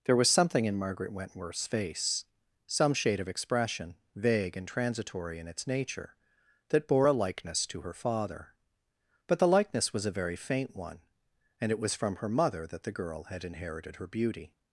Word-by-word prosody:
There 130 - +6
was 125 0 +8
something 165 -4 +6
in 100 -2 0
Margaret 95 +1 -4
Wentworth's 95 -3 -6
face, 100 -10 0 0.4
some 150 -2 +4
shade 105 -6 +2
of 95 -1 -5
expression, 105 -5 -1 0.2
vague 100 -4 +2
and 95 -1 -9
transitory 110 -9 -3
in 85 0 -12
its 85 - -7
nature, 130 0 -4 0.5
that 155 0 +3
bore 135 -1 +6
a 145 - +8
likeness 100 -8 -1
to - - -9
her 85 - -9
father; 110 -2 -4 0.7
but 175 -1 +3
the 185 - +7
likeness 200 +3 +4
was 110 -2 -2
a 100 -2 -2
very 85 -1 -2
faint 135 +4 -3
one, 95 -3 -11 0.6
and 110 0 0
it 110 - -2
was 105 -1 +1
from 105 -5 -2
her 110 - -5
mother 125 - +2
that - - -12
the - - -5
girl 80 -2 -7
had 90 -1 -10
inherited 85 0 -9
her 95 - -9
beauty. 110 +4 -3
105 Hz, 185 wpm, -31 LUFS, 90-125 Hz, 0.7 s, was